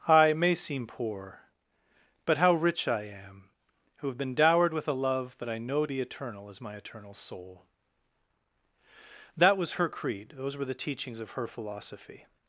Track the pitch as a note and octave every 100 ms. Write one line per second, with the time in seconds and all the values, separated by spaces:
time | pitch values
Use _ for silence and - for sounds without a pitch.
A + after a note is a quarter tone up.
0 | - D#3+ D#3 D#3 F3 F3 - C#3 A2+ -
1 | A2+ G2+ F#2+ - _ _ _ _ _ _
2 | _ _ - D3 F3+ E3 E3+ E3 - A2
3 | G#2 G2+ G2 G2 G2 _ _ _ _ _
4 | C#3 B2 C3 B2+ D#3 E3+ E3+ D#3+ - C3
5 | C3 C3 B2+ - A#2+ A2+ A#2 D3 D3+ C3+
6 | B2+ - C3 G2+ G2+ G2 A2+ G#2 - A2
7 | G2+ G2+ - G2 F#2 F2+ _ _ _ _
8 | _ _ _ _ _ _ _ _ _ -
9 | - - - - F3+ G3 E3 - E3+ -
10 | C#3+ G2+ A#2 C#3 C3+ C#3 C3 B2+ - C3
11 | - A2+ A2 - A#2 - G#2+ G#2 - G#2
12 | - - - _